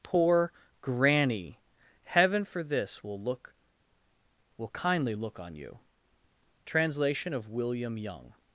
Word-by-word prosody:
"Poor 170 -1 +4 0.3
granny! 130 -6 +2 0.4
Heaven 190 +4 +5
for 175 -4 -6
this 145 -9 -3
will 100 -1 -8
look 125 +4 -6 1.0
Will 115 0 -9
kindly 165 -11 0
look 110 +1 -7
on 85 -3 -12
you." 75 - -14 0.9
Translation 150 0 0
of 110 -5 -6
William 120 0 -4
Young. 100 - -11
125 Hz, 110 wpm, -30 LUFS, 110-160 Hz, 1.0 s, Heaven